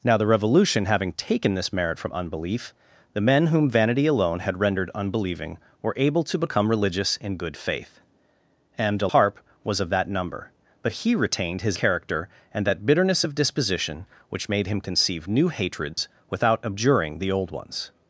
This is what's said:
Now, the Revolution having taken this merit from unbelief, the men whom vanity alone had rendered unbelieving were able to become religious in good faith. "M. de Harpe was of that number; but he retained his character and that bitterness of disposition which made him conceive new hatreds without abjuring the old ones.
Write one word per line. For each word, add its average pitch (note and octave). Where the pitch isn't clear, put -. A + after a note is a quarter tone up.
Now, A#2
the G#2
Revolution A2
having F#2+
taken G#3+
this F#2
merit E2+
from -
unbelief, E2+
the G#2
men C#3
whom D3+
vanity A#2
alone F#2
had F#2+
rendered F#2+
unbelieving F2+
were G#2+
able D3
to E3
become A2
religious G2
in G2
good E2
faith. -
"M. G#2
de G2
Harpe G#2
was G2+
of F2
that F#2
number; F#2
but A2+
he A#3
retained F#2+
his G2+
character E2+
and G2+
that G2
bitterness F3+
of D3+
disposition G2
which -
made G2+
him G2+
conceive F2
new C3+
hatreds F2+
without A2+
abjuring G2+
the F#2+
old F#2+
ones. -